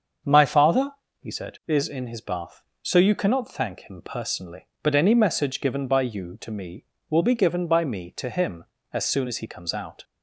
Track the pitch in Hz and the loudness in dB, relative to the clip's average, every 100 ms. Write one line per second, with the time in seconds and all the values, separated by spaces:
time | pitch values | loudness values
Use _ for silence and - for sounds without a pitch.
0 | _ _ 147 147 143 147 151 196 277 - | _ _ 4 6 6 6 6 4 -2 -6
1 | _ _ 131 - 101 - - 151 - 139 | _ _ -12 -8 -10 -10 -2 0 0 -6
2 | 123 117 - 90 85 - _ _ - 180 | -6 -8 -6 -6 -6 -14 _ _ 2 4
3 | 190 202 202 262 226 - 110 85 - 92 | 4 2 2 0 -2 -6 -6 -6 -14 -14
4 | - 123 113 - 90 87 _ _ 151 143 | -10 -8 -6 -8 -8 -14 _ _ 0 2
5 | 180 240 202 - 139 - 135 135 135 135 | 4 4 4 2 -2 -2 -2 -2 0 0
6 | 131 104 87 98 - 107 90 90 _ _ | 0 -4 -8 -10 -8 -8 -8 -12 _ _
7 | _ 156 185 254 180 180 170 165 156 101 | _ 0 2 2 2 0 0 0 0 -6
8 | 87 - 123 165 165 85 - _ _ 117 | -8 -8 -6 -2 -4 -4 -16 _ _ -6
9 | - 139 127 117 113 - 90 110 87 - | -2 -2 -2 -6 -8 -10 -8 -8 -10 -14
10 | - _ | -20 _